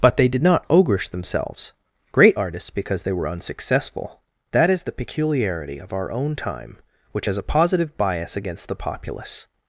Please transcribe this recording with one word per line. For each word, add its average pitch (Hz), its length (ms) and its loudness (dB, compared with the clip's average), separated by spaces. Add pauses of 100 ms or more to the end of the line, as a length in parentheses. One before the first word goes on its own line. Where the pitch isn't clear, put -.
But 127 160 6
they 131 100 4
did 127 160 0
not 175 260 4
ogreish 151 420 4
themselves - 640 -4 (360)
great 190 260 8
artists 90 340 -6
because 98 320 -4
they 101 100 -2
were 85 160 -2
unsuccessful: - 960 -4 (300)
that 151 180 4
is 185 140 0
the 123 80 -4
peculiarity 98 880 -2
of 95 120 -12
our 95 200 -4
own 147 240 -4
time, 58 420 -8 (360)
which 107 120 -4
has 98 140 0
a 98 60 -4
positive 170 540 0
bias 90 380 -2
against 98 320 -6
the - 80 -4
populace. - 720 -8 (220)